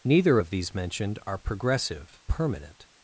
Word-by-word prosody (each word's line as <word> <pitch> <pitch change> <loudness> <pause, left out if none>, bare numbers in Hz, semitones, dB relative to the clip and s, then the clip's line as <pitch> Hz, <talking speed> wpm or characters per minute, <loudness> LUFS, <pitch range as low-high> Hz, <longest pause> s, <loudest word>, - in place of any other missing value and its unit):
Neither 145 -2 +7
of 90 -6 +2
these 90 -3 -3
mentioned 100 +3 -4
are 100 0 -3
progressive 125 +6 -2
permanent. - - -4
105 Hz, 140 wpm, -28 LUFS, 95-125 Hz, -, Neither